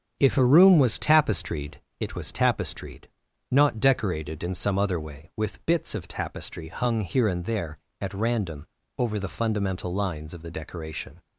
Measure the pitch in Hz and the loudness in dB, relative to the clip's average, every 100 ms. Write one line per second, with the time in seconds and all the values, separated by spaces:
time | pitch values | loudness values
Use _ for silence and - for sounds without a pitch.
0 | _ _ 135 - 127 151 190 165 127 - | _ _ 2 4 6 8 8 6 4 2
1 | - 156 - 104 - 78 71 - _ _ | 4 4 4 -2 -2 -4 -6 -12 _ _
2 | 107 92 - - 127 113 92 - 73 69 | -6 -4 -4 0 0 2 -4 -6 -10 -12
3 | - _ _ _ _ 131 147 110 135 131 | -18 _ _ _ _ 2 2 2 2 2
4 | 101 78 78 80 87 92 104 98 98 85 | 0 -2 -4 -4 -4 0 0 2 0 0
5 | 78 69 - - 107 - - 165 - 101 | -4 -10 -12 -4 -4 -2 0 0 0 -6
6 | - - 82 - - - 80 - 123 113 | -6 -6 -6 -6 -8 -8 -10 -2 0 0
7 | 98 131 110 87 92 110 80 76 _ _ | 0 2 2 0 -2 -2 -4 -10 _ _
8 | 98 98 113 117 87 73 - _ _ - | -6 -2 0 0 -2 -6 -12 _ _ -4
9 | 120 104 95 - 113 104 98 92 90 92 | -2 -2 -4 -2 0 2 0 -2 -2 -2
10 | 98 80 78 85 82 85 76 85 80 76 | -2 -4 -8 -8 -8 -8 -8 -8 -6 -8
11 | - 78 _ | -10 -14 _